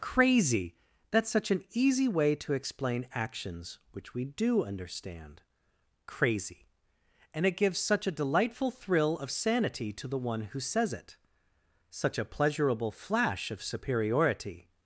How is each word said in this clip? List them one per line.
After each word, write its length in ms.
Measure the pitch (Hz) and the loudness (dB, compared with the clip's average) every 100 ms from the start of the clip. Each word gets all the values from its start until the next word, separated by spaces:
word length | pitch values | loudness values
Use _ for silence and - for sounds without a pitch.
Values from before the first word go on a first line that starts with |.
Crazy! 720 | - - 254 254 151 110 87 _ _ _ _ | 0 4 6 6 4 2 -2 _ _ _ _
That's 180 | 220 220 | 0 2
such 220 | 214 - | -2 2
an 120 | 185 - | -2 -2
easy 360 | 233 269 262 262 | 2 2 4 2
way 280 | 170 151 | 4 4
to 180 | 147 - | 2 -2
explain 540 | 135 - - 131 120 123 | -2 -4 -4 -2 -2 -4
actions 680 | 123 113 - 98 85 87 - _ | -6 -6 -6 -8 -8 -10 -16 _
which 220 | - - | -14 -8
we 120 | 123 | -8
do 380 | 135 - 233 233 | -8 -2 2 2
understand. 800 | 107 98 90 - 95 85 78 73 _ _ _ _ _ _ | 0 -6 -8 -10 -10 -12 -14 -18 _ _ _ _ _ _
Crazy! 640 | - - 135 104 - - _ _ _ _ _ _ _ | -18 0 2 2 -4 -16 _ _ _ _ _ _ _
and 120 | 151 | 0
it 120 | 190 185 | 0 2
gives 220 | 196 170 | 0 2
such 280 | - 185 - | 0 0 0
a 40 | |
delightful 600 | 156 139 156 240 - 262 | -2 2 2 2 -2 -4
thrill 460 | - - 170 151 165 | -4 2 4 4 0
of 120 | 135 | -4
sanity 600 | - 220 240 185 - 107 | -2 0 2 0 -2 -6
to 140 | 107 127 | -6 -4
the 100 | 131 | -2
one 240 | 123 113 | -2 -2
who 180 | 104 139 | -4 -6
says 340 | - 220 220 | -2 0 0
it 240 | 120 - - _ _ _ _ _ _ _ | -4 -10 -20 _ _ _ _ _ _ _
such 240 | - 143 - | -4 -2 -2
a 80 | |
pleasurable 640 | 107 - 151 147 143 113 113 | -6 0 0 2 2 2 -2
flash 600 | - - 220 214 95 - | -6 -2 0 0 -2 -6
of 100 | 101 | -8
superiority! 1080 | - - - 120 107 123 160 104 104 85 - _ | -6 -6 -2 0 2 4 2 0 -8 -12 -20 _